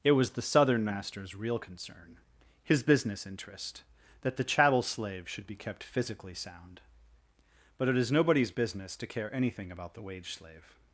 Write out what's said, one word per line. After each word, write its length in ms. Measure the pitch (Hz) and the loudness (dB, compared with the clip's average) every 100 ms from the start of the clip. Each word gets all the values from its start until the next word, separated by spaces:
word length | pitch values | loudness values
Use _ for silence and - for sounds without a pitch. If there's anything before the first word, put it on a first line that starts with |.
It 80 | 143 | 6
was 180 | 139 120 | 6 4
the 100 | - | 0
Southern 420 | - 151 139 117 | 2 4 6 4
master's 520 | 107 101 98 101 95 | 0 -4 -8 -10 -12
real 240 | 101 113 117 | -8 -4 -4
concern, 600 | - 87 - 82 85 85 _ _ _ _ | -6 -14 -16 -16 -20 -20 _ _ _ _
his 200 | - 147 | 2 2
business 440 | 131 143 113 98 98 | 6 4 4 -6 -10
interest, 560 | 95 - 98 - - _ _ - - | -12 -14 -12 -14 -14 _ _ -20 -4
that 160 | 131 - | -4 -2
the 80 | |
chattel 360 | 127 - 143 127 | 0 6 6 6
slave 460 | 117 - 107 92 87 | 0 -4 -6 -6 -10
should 180 | - | -12
be 100 | 101 | -12
kept 280 | 101 113 101 | -10 -10 -10
physically 500 | - 131 120 107 95 | -4 -2 -2 -6 -12
sound; 460 | 85 95 87 87 90 - - - _ _ _ _ _ _ _ | -12 -12 -14 -18 -20 -20 -20 -20 _ _ _ _ _ _ _
but 120 | 131 | 2
it 80 | 127 | 2
is 120 | 117 | 4
nobody's 400 | 147 165 151 113 | 4 4 4 2
business 460 | - 117 98 95 | 0 -2 -2 -12
to 180 | - 110 | -12 -8
care 160 | - 107 | -6 -6
anything 380 | 131 127 107 90 | -2 -2 -2 -12
about 220 | 90 87 | -10 -12
the 60 | - | -12
wage 360 | 98 92 87 - | -12 -12 -12 -14
slave. 400 | 82 80 - _ _ | -14 -20 -20 _ _